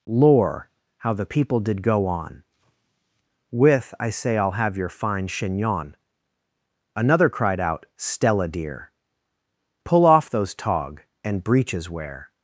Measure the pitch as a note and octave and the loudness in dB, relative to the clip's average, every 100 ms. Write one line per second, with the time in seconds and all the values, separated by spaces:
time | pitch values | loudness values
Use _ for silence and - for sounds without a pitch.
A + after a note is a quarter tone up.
0 | - A#2 D3 C3+ F2+ C#2+ - _ _ _ | -2 4 6 6 4 -2 -12 _ _ _
1 | A#2 G#2 G2 D3 C#3 A#2+ G#2+ G2 G#2+ G#2+ | -4 -4 -2 -2 0 -2 -2 -2 0 2
2 | F#2+ F2 D#2+ C#2 _ _ _ _ _ _ | 0 -4 -8 -16 _ _ _ _ _ _
3 | _ _ _ _ _ A#2+ C#3+ C3+ - - | _ _ _ _ _ 4 4 4 -2 -8
4 | A2+ - B2 A2 G2 F#2+ A2 F#2+ F2+ - | -6 -4 -2 0 0 0 -4 -2 -6 -4
5 | G#2+ G2 F#2+ - G2 F#2+ A2 F#2+ D2+ - | -4 -4 -4 -6 -4 -2 -2 -2 -6 -16
6 | _ _ _ _ _ _ _ _ _ G#2+ | _ _ _ _ _ _ _ _ _ -2
7 | B2 E3 E3 - G#2 F#2 E2+ D#2 - _ | 2 4 2 2 -2 0 -2 -4 -10 _
8 | - - A#2+ G#2 F2 E2 D2+ C2 - _ | -12 -2 0 2 -2 -4 -8 -10 -16 _
9 | _ _ _ _ _ _ _ _ - F3 | _ _ _ _ _ _ _ _ 0 4
10 | E3+ D#3 - A2+ G2 - A2 E2+ C#2 D2+ | 6 6 2 -4 -4 -4 -2 -2 -4 -14
11 | _ _ G#2+ G2+ G2 B2+ B2 F2 E2 E2 | _ _ -6 -4 2 0 2 -6 -8 -10
12 | D2 C2+ - _ | -10 -14 -20 _